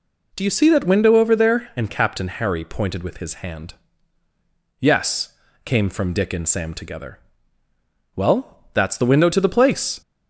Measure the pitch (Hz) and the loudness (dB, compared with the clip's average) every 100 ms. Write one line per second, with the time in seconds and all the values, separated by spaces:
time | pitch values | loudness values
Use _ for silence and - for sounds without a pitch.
0 | _ _ _ - 196 - 311 302 175 196 | _ _ _ -6 -4 2 4 4 4 4
1 | 220 226 226 220 226 240 - - 107 - | 6 4 4 4 4 2 -4 -6 -6 -2
2 | 113 - 92 - 110 85 82 - 98 92 | -2 -2 -8 -4 -2 -2 -4 -4 -4 -4
3 | 87 - 85 - 90 80 85 - _ _ | -8 -8 -12 -10 -10 -10 -14 -18 _ _
4 | _ _ _ _ _ _ _ _ 135 139 | _ _ _ _ _ _ _ _ 0 2
5 | - - - _ _ _ - 117 98 - | -2 -8 -10 _ _ _ -2 0 0 -2
6 | 92 87 92 87 85 95 80 80 82 80 | -4 -2 -4 -4 -4 -4 -6 -10 -12 -14
7 | 71 - _ _ _ _ _ _ _ _ | -14 -18 _ _ _ _ _ _ _ _
8 | _ - 98 214 - _ _ - 95 - | _ -2 0 0 -2 _ _ -2 -2 0
9 | 123 139 170 190 180 233 269 - - - | 2 4 4 2 0 4 2 2 -6 -10
10 | _ _ | _ _